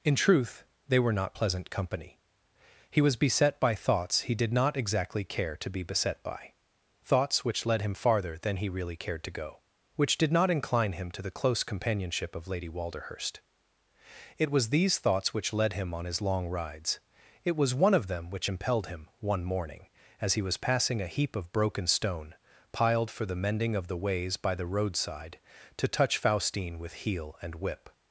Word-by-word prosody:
In 150 -3 +4
truth 135 - +4 0.2
they 130 -2 +5
were 120 -2 +4
not 95 -2 -2
pleasant 90 -5 -1
company. 95 -3 -6 0.7
He 150 - +4
was 145 -4 +4
beset 145 +3 +4
by 115 - +4
thoughts 100 -5 +2
he 120 - -2
did 115 0 0
not 130 +4 +3
exactly 105 -4 -1
care 85 -4 -3
to - - -6
be 95 -1 -5
beset - - 0
by - - -9 0.5
thoughts 135 +2 +3
which 115 -2 -1
led 115 -2 +2
him 100 -1 -2
farther 100 -8 +2
than 100 +3 -2
he 100 +2 -2
really 90 -2 -5
cared 80 -1 -6
to - - -6
go, - - -9 0.3
which 145 -1 +3
did 160 -2 +4
not 175 +2 +5
incline 120 - +1
him 90 +1 -7
to 95 - -9
the 95 - -5
close 125 +3 +1
companionship 100 -4 -3
of 80 +2 -9
Lady 90 -2 -5
Walderhurst. 85 0 -6 1.0
It 155 -2 +1
was 135 -6 +3
these 175 +7 +4
thoughts 95 0 +2
which 110 -1 -2
led 110 0 +2
him 95 -2 -4
on 85 +1 -6
his 85 +1 -2
long 95 -3 -1
rides; 80 -3 -3 0.4
it 170 -2 0
was 135 -4 +3
one 195 +8 +6
of 110 - +2
them 85 -2 -5
which 95 +1 -2
impelled 100 +2 -1
him, 85 -2 -11
one 105 -5 -1
morning, 90 -5 -5 0.3
as 100 -3 +3
he 110 - 0
was 95 -2 -1
passing 125 -3 +2
a 90 - -6
heap 145 -4 -1
of 90 -5 -5
broken 105 -3 0
stone, 85 -3 +1 0.4
piled 115 0 +2
for 110 - -5
the 90 -3 -4
mending 110 +4 0
of 95 -3 -3
the 90 - -4
ways 95 -1 -1
by 95 - -1
the 90 -1 -5
roadside, 100 -1 -2 0.4
to - - +1
touch - - +3
Faustine 95 -4 +1
with 85 0 -11
heel 80 -8 -4
and 85 -1 -8
whip. 95 +4 -6
100 Hz, 195 wpm, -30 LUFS, 90-120 Hz, 1.0 s, one